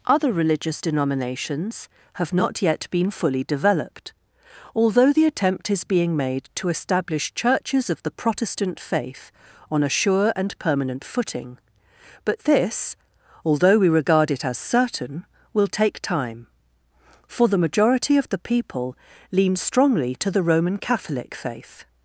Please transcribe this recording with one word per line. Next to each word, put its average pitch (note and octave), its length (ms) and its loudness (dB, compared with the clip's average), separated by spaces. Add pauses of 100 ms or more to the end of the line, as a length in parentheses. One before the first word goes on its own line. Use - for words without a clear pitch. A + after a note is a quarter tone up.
Other C#4+ 280 2
religious D#3+ 480 0
denominations C#3 1080 -4 (240)
have F3+ 200 -4
not G3+ 300 0
yet E3 260 0
been F3+ 220 0
fully C3+ 340 -2
developed; D3+ 720 -2 (640)
although A#3 360 4
the D#4 140 4
attempt G3 460 -2
is G3 180 -2
being E3+ 260 2
made C3 420 -2
to F3+ 120 -4
establish F3 640 -2
churches - 560 0
of - 140 -4
the A3 80 -4
Protestant - 680 -4
faith C3 520 -6 (400)
on D3 120 2
a C#3+ 60 0
sure G3 480 0
and G3 220 -4
permanent C3+ 440 -2
footing; B2 540 -6 (680)
but - 160 -2
this, A3+ 540 0 (500)
although F3+ 340 4
we F#3+ 80 4
regard D#3 440 4
it C3 120 -4
as B2 140 -4
certain, F3+ 680 -2 (280)
will G3+ 160 2
take G#3+ 320 -2
time, A#2+ 460 -4 (800)
for A#3+ 220 2
the F#3 160 4
majority A#3+ 540 2
of C4+ 100 0
the F#3 120 -4
people C3 580 -4 (340)
lean F#3+ 240 2
strongly F#3 600 2
to - 140 -4
the F#3 140 0
Roman E3+ 340 2
Catholic - 560 -4
faith. - 520 -10 (180)